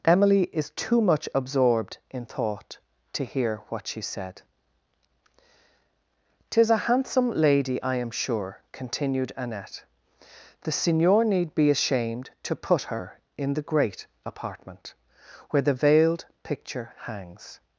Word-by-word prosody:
Emily 195 +3 +6
is 155 -2 -3
too 235 - +1
much 175 -9 +2
absorbed 125 -5 +1
in 125 -2 -7
thought, 105 -3 -5 0.3
to - - -2
hear 115 -5 -2
what 115 -2 -7
she 110 - -5
said. 95 -3 -7 2.1
"'Tis 230 0 +5
a 225 - +6
handsome 250 +1 +2
lady, 140 - +3
I 130 0 -1
am 120 -1 -3
sure," 105 -5 -3
continued 130 +1 -3
Annette: 115 -6 -8 0.8
"the - - -4
Signor 175 +7 +4
need 180 -7 +1
be 150 -1 +4
ashamed 125 -4 0
to - - -2
put - - +1
her - - -8 0.2
in 140 0 -2
the 150 - -2
great 145 - 0 0.2
apartment, - - -11 0.6
where 140 - +3
the 145 -1 +2
veiled 155 +5 +4 0.2
picture 125 -5 -7
hangs." 95 -6 -11
140 Hz, 130 wpm, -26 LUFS, 120-165 Hz, 2.1 s, Emily